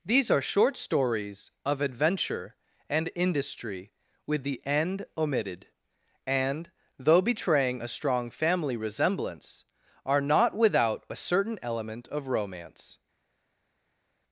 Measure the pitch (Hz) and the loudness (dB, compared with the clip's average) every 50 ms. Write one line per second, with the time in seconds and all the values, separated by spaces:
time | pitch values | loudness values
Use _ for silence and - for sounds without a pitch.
0 | _ 170 226 269 247 - 180 139 127 - - 196 220 269 254 - - - 170 143 | _ 2 2 2 4 4 2 2 2 2 4 4 4 4 4 0 0 2 2 2
1 | 135 123 117 107 101 101 101 - - - _ _ _ 139 147 135 139 135 123 117 | 2 2 0 -2 -4 -6 -8 -8 -10 -12 _ _ _ -2 0 0 -2 -4 0 0
2 | 143 165 196 185 - - 120 92 90 104 _ _ _ _ _ _ _ _ 143 156 | 2 2 2 0 -2 -2 -2 -6 -6 -10 _ _ _ _ _ _ _ _ -2 -2
3 | 160 160 - 175 180 185 170 147 131 - - - - 110 98 92 95 - _ _ | -2 -4 -2 0 0 0 2 0 -2 -2 -6 -6 -6 -6 -6 -6 -10 -14 _ _
4 | _ _ _ _ _ - 151 147 123 139 139 - _ 139 143 147 160 180 190 190 | _ _ _ _ _ -4 -4 -2 -2 -4 -6 -4 _ -2 0 0 0 -2 -4 -6
5 | - _ _ 160 160 151 139 120 104 98 90 92 - _ _ _ _ _ _ _ | -8 _ _ -2 -2 0 0 -2 -2 -2 -8 -10 -14 _ _ _ _ _ _ _
6 | _ _ _ _ _ 131 135 135 131 135 139 156 175 - _ _ _ _ _ - | _ _ _ _ _ -2 -2 0 0 -2 -2 -4 -8 -12 _ _ _ _ _ 0
7 | 127 151 160 185 180 226 240 - - 190 160 143 135 127 127 120 123 120 - - | 4 6 6 6 6 2 -2 0 0 2 2 4 4 2 0 -2 -4 -4 -4 -2
8 | - 139 127 123 120 117 - - 156 165 180 185 160 139 123 110 110 110 104 - | 0 0 0 0 -2 -4 -6 -2 0 0 0 0 0 -2 -2 -2 -2 -4 0 0
9 | 147 180 202 151 117 95 87 78 - - - - - _ _ _ _ _ _ _ | 0 0 0 0 -4 -4 -6 -8 -10 -12 -12 -12 -16 _ _ _ _ _ _ _
10 | _ - 139 143 139 143 151 170 226 233 - 208 233 208 151 139 120 113 110 - | _ 0 0 2 2 4 4 4 4 2 2 2 2 4 4 4 2 2 0 -4
11 | _ _ - - - - 175 190 196 220 233 - - 120 117 117 107 110 110 120 | _ _ -4 -2 0 2 2 2 2 0 -4 -6 -4 -4 -4 -4 -4 -6 -8 -10
12 | 120 - 143 151 139 131 127 110 104 98 92 87 85 80 _ - - - - _ | -10 -6 -6 -6 -2 0 0 0 0 -2 -6 -10 -12 -12 _ -14 -14 -14 -14 _
13 | _ _ _ _ _ _ _ _ _ _ _ _ _ _ _ _ _ _ _ _ | _ _ _ _ _ _ _ _ _ _ _ _ _ _ _ _ _ _ _ _
14 | _ _ _ _ _ _ | _ _ _ _ _ _